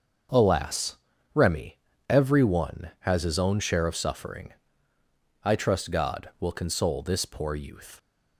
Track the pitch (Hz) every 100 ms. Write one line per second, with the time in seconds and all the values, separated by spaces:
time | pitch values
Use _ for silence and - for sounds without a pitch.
0 | _ _ _ 127 101 80 - - - -
1 | _ _ _ 151 113 76 55 _ _ _
2 | - 139 135 143 117 87 71 - 80 _
3 | - 90 85 80 92 104 - 90 82 -
4 | - - - - - - _ _ _ _
5 | _ _ _ _ 101 107 - 95 - 87
6 | 71 - - _ 87 - 85 - 90 69
7 | 69 78 - - 76 76 69 - - -
8 | _ _ _